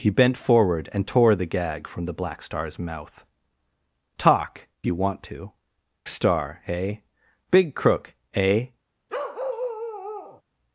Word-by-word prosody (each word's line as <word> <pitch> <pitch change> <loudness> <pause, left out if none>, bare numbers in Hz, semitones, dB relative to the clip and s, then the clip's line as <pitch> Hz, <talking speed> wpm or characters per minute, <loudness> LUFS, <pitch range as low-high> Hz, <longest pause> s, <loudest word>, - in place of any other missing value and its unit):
He 105 - +4
bent 125 +5 +5
forward 105 -11 +3
and 100 -1 -1
tore 115 -2 +6
the 90 -3 -5
gag 85 -5 -3
from 85 - -7
the 90 - -6
Black - - -6
Star's 75 +1 -6
mouth. 80 -3 -9 0.9
"Talk, - - +3 0.2
you 90 - 0
want 95 +2 -1
to," - - -12 0.6
Star, - - 0
eh? 95 +4 -3 0.6
Big 180 -6 +5
crook, - - +1 0.2
eh?" 100 +6 +2
95 Hz, 115 wpm, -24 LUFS, 85-115 Hz, 0.9 s, tore